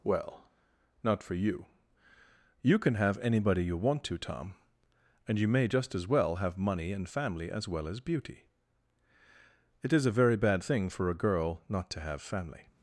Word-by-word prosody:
"Well, -, -, -2 dB, 0.5 s
not -, -, +1 dB
for -, -, -6 dB
you. 100 Hz, +4 st, -2 dB, 0.9 s
You -, -, +6 dB
can -, -, +3 dB
have 100 Hz, -2 st, +2 dB
anybody 110 Hz, -6 st, +3 dB
you 90 Hz, -1 st, -2 dB
want 140 Hz, -, +1 dB
to, 85 Hz, -, -3 dB
Tom; 95 Hz, +3 st, -9 dB, 0.7 s
and 110 Hz, -1 st, 0 dB
you 105 Hz, -, +3 dB
may 125 Hz, +2 st, +4 dB
just 130 Hz, +1 st, 0 dB
as 90 Hz, -2 st, -4 dB
well 85 Hz, -, +3 dB
have 90 Hz, -1 st, -3 dB
money 95 Hz, -3 st, -1 dB
and 95 Hz, -3 st, -5 dB
family 90 Hz, -, -4 dB
as 110 Hz, 0 st, -5 dB
well 80 Hz, -4 st, -4 dB
as 95 Hz, +7 st, -7 dB
beauty. 140 Hz, -2 st, -5 dB, 1.4 s
It -, -, -1 dB
is 155 Hz, -4 st, +6 dB
a 125 Hz, -, +4 dB
very 120 Hz, +1 st, +6 dB
bad 100 Hz, -4 st, +3 dB
thing 100 Hz, -5 st, 0 dB
for 90 Hz, 0 st, -2 dB
a 90 Hz, -, -1 dB
girl 85 Hz, -3 st, 0 dB
not 95 Hz, -3 st, -4 dB
to -, -, -6 dB
have 75 Hz, -2 st, -6 dB
family. 90 Hz, -6 st, -8 dB
100 Hz, 180 wpm, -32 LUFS, 90-115 Hz, 1.4 s, You